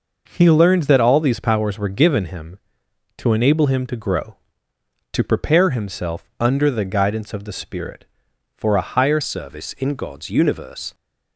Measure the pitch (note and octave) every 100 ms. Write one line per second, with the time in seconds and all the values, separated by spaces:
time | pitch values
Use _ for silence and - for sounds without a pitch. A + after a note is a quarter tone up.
0 | _ _ _ - F3 D#3 F3 F#3 D3 C3+
1 | A#2 C#3+ D#3 A#2 - A2 G#2+ G2 G2+ G2+
2 | E3+ C3+ F2+ E2+ D#2+ F#2 _ _ _ _
3 | _ - A#2+ A2 B2 D#3 D3 C3 B2+ A#2
4 | G#2 F2 - - _ _ _ _ _ _
5 | _ - - A2 - D#3+ F#3 B2 G2+ -
6 | F2 E2 _ _ A#2+ C#3 D3 A#2 G2 G2
7 | G2 A2 G#2 G2+ G#2 - - F2+ E2+ -
8 | _ _ _ _ _ _ A2 G2+ - -
9 | C3+ D3+ - F#2 C#2+ D#2 - - C3+ C#3+
10 | D#2+ C#2+ - A2 E3+ F2 C2 - - _
11 | _ _ _